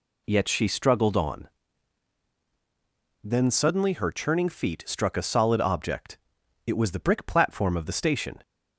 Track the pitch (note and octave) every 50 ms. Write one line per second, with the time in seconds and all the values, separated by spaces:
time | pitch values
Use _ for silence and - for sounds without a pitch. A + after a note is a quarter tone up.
0 | _ _ _ _ _ - G#2 G2+ G2 - - - A2+ G2 - - - C#3 B2 G#2
1 | A2 G#2+ G2 G2+ D#2 D2 A#1+ - - - _ _ _ _ _ _ _ _ _ _
2 | _ _ _ _ _ _ _ _ _ _ _ _ _ _ _ _ _ _ _ _
3 | _ _ _ _ - G#2 A#2 B2 B2+ B2+ A#2 - - D#3 E3+ G3 G3 G3 F3+ -
4 | - F2 - - - C#3+ D#3+ F3 F3 F3 - - - G2 D#2+ - - - - -
5 | A2 F#2+ - F#2 F2 - - A#2+ A2 A2+ A#2 G#2+ - F#2+ F#2 D#2+ - - C#2 -
6 | _ - - _ _ _ _ _ _ _ _ _ _ - A2+ G2+ A2+ F#2+ E2 F#2
7 | _ E3+ G#3+ - - - - E3+ E3 - - - G#2 F#2 - E3+ - - - -
8 | - E3 D3 - - - - - - _ _ _ _ _ _